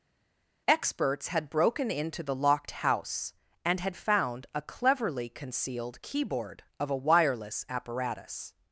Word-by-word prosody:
Experts 145 - +3
had 160 -5 -1
broken 230 - +3
into 160 +3 -3
the 140 -2 -2
locked 145 +2 +3
house - - -1 0.3
and 180 +1 +3
had 190 0 -2
found 135 - +1
a 150 - -2
cleverly 215 - +1
concealed 125 -2 -4
keyboard 290 0 -3 0.2
of 145 - -2
a 140 - +1
wireless 135 -8 +3
apparatus. 125 0 -5
145 Hz, 125 wpm, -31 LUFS, 130-180 Hz, 0.3 s, Experts